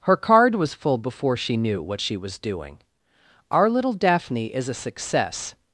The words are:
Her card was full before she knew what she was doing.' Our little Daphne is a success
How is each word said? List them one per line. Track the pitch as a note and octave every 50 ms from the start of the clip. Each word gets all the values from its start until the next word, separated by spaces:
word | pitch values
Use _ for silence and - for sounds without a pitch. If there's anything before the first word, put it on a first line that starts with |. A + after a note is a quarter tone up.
| -
Her | - F#3+
card | - - - A3+ A3+ A#3+ B3+ A3
was | G3+ D#3+ C#3+ -
full | _ - D3+ C3+
before | A#2 A2+ B2+ - - - C3+ B2
she | A#2 - - A#2+
knew | A2+ A2+ A2 G2+ F2+ D2
what | F2 G2+ G2+
she | - - A2
was | F#2+ F2+ G2 F#2+ -
doing.' | - A2 G2 E2+ D2 C#2+ C#2+ - _ _ _ _ _ _ _ _ _ _ _ _ _ _
Our | - D#3+ G3 A3+
little | A#3 B3+ B3+ C4
Daphne | A3+ F3+ G#3 F#3 F3 E3+ - - B2 A#2 A2+ A2 -
is | C3 B2+
a | C3+ B2
success | - - B2 - - - - - C#3+ G#2 E2+ - - - - - _ _ _